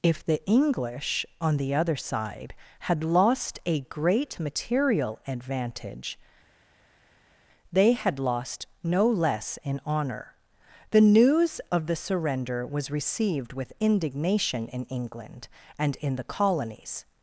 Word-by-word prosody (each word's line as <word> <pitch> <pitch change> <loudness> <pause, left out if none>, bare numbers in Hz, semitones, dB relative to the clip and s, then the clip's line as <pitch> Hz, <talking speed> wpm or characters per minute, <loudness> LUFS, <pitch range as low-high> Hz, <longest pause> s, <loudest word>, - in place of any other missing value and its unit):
If 165 -2 +2
the 155 -2 0
English, 210 - +1
on 160 -3 +1
the 140 0 -2
other 160 +1 +2
side, 110 -5 -6 0.2
had 165 -3 -1
lost 185 +10 +3
a 160 -4 +1
great 175 - -1
material 215 - 0
advantage, 125 - -6 1.5
they 200 +6 +7
had 215 - -1
lost 125 -1 -3 0.2
no 180 +6 +3
less 160 - 0
in 140 -2 -4
honor. 150 -6 -3 0.6
The 215 - +8
news 260 +11 +7
of 170 -3 0
the 170 - 0
surrender 135 -9 -2
was 145 +1 -5
received 150 - -1
with 130 -1 -7
indignation 170 - +1
in 125 +1 -7
England 120 -1 -9 0.3
and 145 -2 0
in 140 -3 -2
the 130 - -6
colonies. 160 - -2
150 Hz, 120 wpm, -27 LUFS, 130-195 Hz, 1.5 s, The